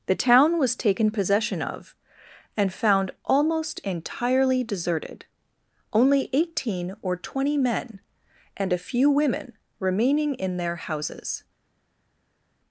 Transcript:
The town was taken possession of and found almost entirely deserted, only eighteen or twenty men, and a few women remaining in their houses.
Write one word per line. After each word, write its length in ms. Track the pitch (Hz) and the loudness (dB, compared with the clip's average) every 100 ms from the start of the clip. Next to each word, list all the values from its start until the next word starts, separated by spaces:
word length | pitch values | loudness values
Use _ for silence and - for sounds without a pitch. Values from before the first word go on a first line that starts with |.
| - | 0
The 80 | |
town 440 | 180 254 247 311 339 | 0 4 6 6 2
was 180 | 269 | 0
taken 360 | - 226 190 214 | 0 0 2 0
possession 500 | 214 180 202 214 175 | 0 0 0 0 -4
of 340 | 139 - - _ _ - - - _ | -4 -8 -14 _ _ -20 -20 -20 _
and 180 | - 196 | -2 -2
found 400 | - 220 196 190 - - | 0 2 2 0 -6 0
almost 540 | 269 311 320 311 - | 2 2 0 -4 -8
entirely 840 | - 175 - - 240 254 262 254 | -4 -6 -6 -4 0 2 2 0
deserted, 640 | 226 190 175 160 - - - _ _ _ _ _ _ | -2 -4 -2 -2 -4 -12 -16 _ _ _ _ _ _
only 380 | 214 269 277 - | 2 4 4 2
eighteen 640 | 269 339 - 240 185 175 196 | 0 0 -4 -4 -4 -4 -4
or 140 | 185 180 | -4 -4
twenty 420 | - 262 277 294 | -4 -2 0 2
men, 420 | 254 180 - 196 _ _ _ _ _ - | 2 0 -4 -14 _ _ _ _ _ -4
and 160 | 190 | -2
a 60 | 175 | -2
few 320 | - 240 285 | 0 2 4
women 440 | 285 294 - - - _ _ | 4 2 0 -6 -16 _ _
remaining 540 | 185 190 247 294 302 | -2 2 2 2 0
in 220 | - 185 180 | -2 -4 -2
their 200 | 175 170 | -4 -6
houses. 680 | - 156 151 - - - _ _ _ _ _ _ _ _ _ _ _ _ _ | -6 -6 -6 -8 -10 -10 _ _ _ _ _ _ _ _ _ _ _ _ _